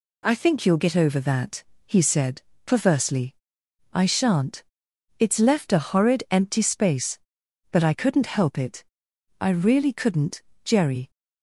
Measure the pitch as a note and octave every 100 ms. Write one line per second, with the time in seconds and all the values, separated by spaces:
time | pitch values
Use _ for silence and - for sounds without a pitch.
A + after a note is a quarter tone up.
0 | _ _ G#3+ A#3 E4+ D4 F#3+ D#3+ F3 F3
1 | D#3 C#3 C3+ C3 B2+ - _ - _ G3+
2 | D#3 D#3+ C3 C3 _ _ - A#3+ G3 C#3+
3 | - C3 B2+ _ _ _ _ _ _ F3+
4 | F#3 - B3+ D#3+ C3+ - _ _ _ _
5 | _ _ A3 - A3+ D4+ - F3+ - F#3+
6 | A3 B3+ - F#3+ G3 A3 G#3+ - G3 C3
7 | - - _ _ _ _ _ F#3 D#3+ D3+
8 | C4 C#4 A#3+ - E3 - B2+ - _ _
9 | _ _ _ _ F#3+ F3 G3 C4+ C#4+ -
10 | A#3+ D#3+ D3 - _ - - A3 D3+ B2+
11 | C3 _ _ _